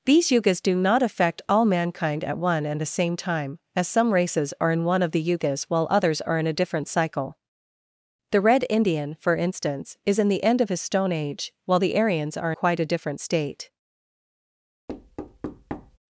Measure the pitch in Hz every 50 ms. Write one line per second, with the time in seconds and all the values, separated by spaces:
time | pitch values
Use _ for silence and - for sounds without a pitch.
0 | _ - 285 330 349 - 254 240 208 202 180 - - 196 180 185 185 190 214 254
1 | 269 214 - - 180 170 - - - - 202 214 233 214 185 175 170 175 170 -
2 | 175 156 147 151 - - 143 156 170 180 170 156 147 147 151 156 156 147 - -
3 | 175 170 175 - - 185 170 156 143 135 143 - _ _ _ 180 180 - - 233
4 | 233 233 208 180 175 175 - 165 147 139 - _ 165 165 165 165 165 170 180 190
5 | 185 165 156 165 156 170 175 165 - 147 139 139 - _ 170 165 165 - - 208
6 | 190 165 156 - - - 165 160 160 160 160 - 180 - - 156 143 - - 175
7 | 165 160 - 147 135 139 156 _ _ _ _ _ _ _ _ _ _ _ _ _
8 | _ _ _ _ _ _ - 202 185 220 247 269 - - 214 220 220 190 160 151
9 | 147 143 160 _ - 175 170 160 170 175 185 - - 156 139 139 160 - - _
10 | _ 202 202 214 208 202 196 - - 220 240 247 240 196 185 165 - - - 190
11 | 190 190 170 156 151 143 143 - - - _ _ _ - 185 180 190 175 - 208
12 | 220 220 180 156 147 151 - - - 165 160 - - 175 175 165 165 151 170 165
13 | - 160 143 - - - - 160 147 143 - - - _ _ _ _ _ _ _
14 | _ _ _ _ _ _ _ _ _ _ _ _ _ _ _ _ _ - - -
15 | - _ _ - - - - _ - - - - _ _ - - - - _ _
16 | _ _ _